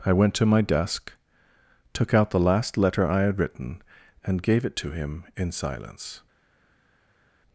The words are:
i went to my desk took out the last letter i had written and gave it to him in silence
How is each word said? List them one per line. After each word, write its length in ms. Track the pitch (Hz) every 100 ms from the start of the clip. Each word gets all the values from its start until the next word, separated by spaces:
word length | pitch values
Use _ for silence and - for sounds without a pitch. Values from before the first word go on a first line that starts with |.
i 100 | -
went 200 | 92 104
to 100 | - 107
my 140 | 110
desk 520 | 104 76 85 - - - _ _ _ _ _ _ _
took 200 | - -
out 180 | 110 107
the 80 | 92
last 360 | 90 98 -
letter 300 | - 95 -
i 180 | 78 95
had 140 | 101 101
written 460 | 87 - 62 85 - - - _
and 180 | - 92
gave 240 | 98 117
it 100 | 120 -
to 140 | 73
him 340 | 80 73 78 - -
in 140 | 87
silence 720 | - 71 60 52 - - - _ _ _ _ _ _ _ _ _ _ _ _ _